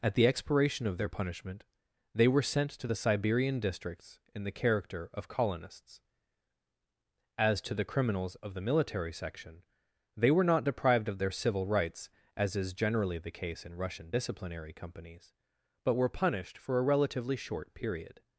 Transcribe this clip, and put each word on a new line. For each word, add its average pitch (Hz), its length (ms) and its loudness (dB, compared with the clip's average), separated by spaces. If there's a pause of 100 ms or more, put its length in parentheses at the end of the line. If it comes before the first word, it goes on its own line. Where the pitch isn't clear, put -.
At 113 120 0
the 117 100 8
expiration 139 600 2
of 90 100 0
their 87 120 -2
punishment 92 580 -6 (480)
they 117 140 6
were 135 140 6
sent 143 300 0
to - 160 -8
the 113 100 0
Siberian 113 640 2
districts 90 600 -6 (160)
in 101 80 -6
the 101 80 -4
character 101 640 0
of - 140 -8
colonists. - 760 -4 (1400)
As 110 260 2
to - 120 -4
the 101 100 0
criminals 98 520 -2
of 104 160 -10
the 90 80 -6
military 104 500 -2
section, 82 540 -12 (500)
they 117 160 4
were 180 140 4
not 160 180 4
deprived 123 460 2
of 98 100 -6
their 95 120 0
civil 98 360 0
rights 95 420 0 (280)
as 104 180 0
is 92 180 -2
generally 104 460 0
the 85 120 -10
case - 340 -8
in 87 100 -12
Russian 90 360 -6
disciplinary 85 640 -4
companies 85 600 -14 (520)
but 123 100 4
were 127 140 4
punished 123 500 -2
for 127 200 0
a 127 40 4
relatively 135 540 2
short - 380 -6
period. - 480 -6 (160)